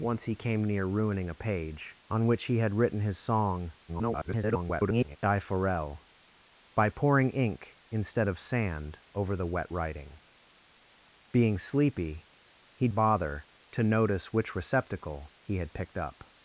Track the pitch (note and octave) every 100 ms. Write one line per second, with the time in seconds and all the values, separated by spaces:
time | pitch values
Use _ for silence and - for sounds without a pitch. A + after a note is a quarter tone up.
0 | A#2 A2+ - G#2+ A#2+ A2 G#2+ G2+ F#2+ G#2
1 | G#2+ G2 F2 D#2+ A2 F#2+ D#2+ D2+ - -
2 | - A2 A2+ A#2 - A#2 A2 G2+ A#2+ G#2
3 | G#2 F#2 - A2 G#2 F2+ E2+ - - E2
4 | A2+ D2+ - A2+ G#2+ F2 F2 E2+ G2 A2+
5 | B2 D2 G2+ G2+ - F#2+ F#2+ F2 D2 D2+
6 | - - - - - - - - G#2+ -
7 | C#3+ C#3 C3 C3+ A#2+ E2+ - - - A2
8 | G2+ - G2+ F2+ - B2 G#2 D#2 D2+ D2+
9 | - G2+ F#2+ F#2+ F2 F2 - E2+ D#2+ D2+
10 | C#2+ D2 - - - - - - - -
11 | - - - B2 A#2 G2+ - C#3 D3 -
12 | D#2+ D#2 - - - - - - B2 G#2
13 | A2 G#2+ D#2 D2 - - - - A2 A2
14 | A2 F#2+ - A2+ A2 F#2+ - C3 - G2
15 | E2 C#2+ C#2+ - - G2 D#2+ - F#2 F#2+
16 | D2+ - - -